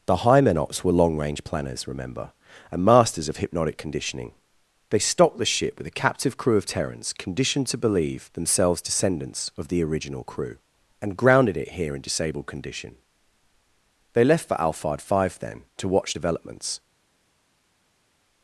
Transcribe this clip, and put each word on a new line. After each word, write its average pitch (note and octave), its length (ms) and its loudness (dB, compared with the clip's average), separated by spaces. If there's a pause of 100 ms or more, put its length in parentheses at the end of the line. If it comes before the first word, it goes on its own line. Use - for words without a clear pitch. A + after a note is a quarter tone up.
"The F#2 100 4
Hymenops A#2 640 4
were F2+ 80 2
long E2+ 280 4
range D2 260 -4
planners, C#2 420 -8
remember, B1+ 460 -10 (400)
and F2 120 -2
masters A2 440 6
of D2+ 100 -6
hypnotic E2 380 -2
conditioning. C#2 560 -8 (580)
They A2 80 2
stocked - 400 4
the E3 80 -2
ship - 320 -2
with - 80 -10
a E2 100 -12
captive - 400 -2
crew A2+ 200 2
of F#2+ 100 2
Terrans C2 460 -6
conditioned B2+ 560 -2
to C3+ 100 -4
believe E2+ 540 0
themselves F2 500 2
descendants D2 760 -4
of D#2+ 120 -8
the F2 140 2
original D2 400 -4
crew, A#1+ 360 -8 (420)
and G2+ 160 -6
grounded B2 400 6
it - 160 -6
here D#2 220 -4
in C#2 60 -8
disabled D2 460 -4
condition. - 500 -12 (1160)
They A#2 120 6
left D#3 220 4
for - 100 -2
Alphard D#2+ 440 -2
Five F#2+ 380 0
then, A1+ 240 -12 (140)
to G2 120 -4
watch - 260 0
developments. - 680 -6 (1600)